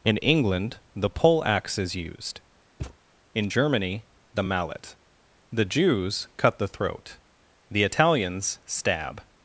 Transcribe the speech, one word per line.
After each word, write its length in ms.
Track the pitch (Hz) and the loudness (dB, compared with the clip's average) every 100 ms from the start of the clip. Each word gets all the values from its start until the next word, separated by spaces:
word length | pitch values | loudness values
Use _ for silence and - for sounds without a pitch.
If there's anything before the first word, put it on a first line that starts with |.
In 140 | 113 107 | 2 2
England 600 | 123 160 110 90 107 - _ | 2 2 2 0 -2 -8 _
the 140 | 104 101 | -4 -2
pole 340 | - 165 165 | 4 4 4
axe 320 | 123 101 - - | 2 -2 -2 -6
is 180 | 92 | -4
used; 460 | 92 82 80 - - _ _ _ _ - - _ _ _ | -6 -8 -10 -12 -14 _ _ _ _ -14 -14 _ _ _
in 160 | 113 101 | -4 0
Germany 560 | 117 151 123 92 104 - _ _ | 0 2 0 -2 -6 -10 _ _
the 100 | - | -4
mallet; 520 | 95 95 85 - - - _ _ _ _ _ | -2 -2 -2 -8 -14 -20 _ _ _ _ _
the 120 | 113 | -2
Jews 640 | 101 139 185 110 95 - - - | 0 2 2 2 -2 -6 -10 0
cut 240 | 123 - | 0 2
the 80 | 101 | -6
throat; 500 | - 92 - - - _ _ _ _ _ | -2 -4 -4 -16 -20 _ _ _ _ _
the 120 | 104 | 0
Italians 760 | 101 - 165 147 92 90 - - - | 2 4 4 4 0 -4 -6 -10 -10
stab. 560 | - - 82 71 - - _ | -4 -2 -2 -6 -10 -18 _